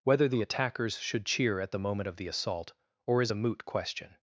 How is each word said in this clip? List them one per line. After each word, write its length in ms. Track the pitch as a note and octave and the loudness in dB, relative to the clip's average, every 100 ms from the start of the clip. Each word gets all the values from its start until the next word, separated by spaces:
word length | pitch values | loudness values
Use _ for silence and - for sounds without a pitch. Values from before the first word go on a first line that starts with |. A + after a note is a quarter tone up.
Whether 240 | - C3+ C#3+ | 4 6 6
the 140 | B2 | 4
attackers 580 | G#2 - B2+ - A2+ - | 0 0 -2 -2 -4 -4
should 280 | - A2+ | -4 -4
cheer 340 | G2+ - A#2+ F#2+ | -2 2 2 2
at 120 | F#2+ | -2
the 80 | G2+ | -2
moment 280 | G2 G2+ G2 | -2 -2 -4
of 80 | |
the 120 | E2+ F2+ | -6 -6
assault 440 | - - F2 E2+ _ _ _ | -4 -4 -4 -8 _ _ _
or 160 | - B2 | 0 2
is 120 | A#2+ | 2
a 40 | |
moot 300 | G#2 A#2 - | 0 0 -2
question. 520 | - G#2+ - - - - _ | -4 -4 -4 -8 -12 -20 _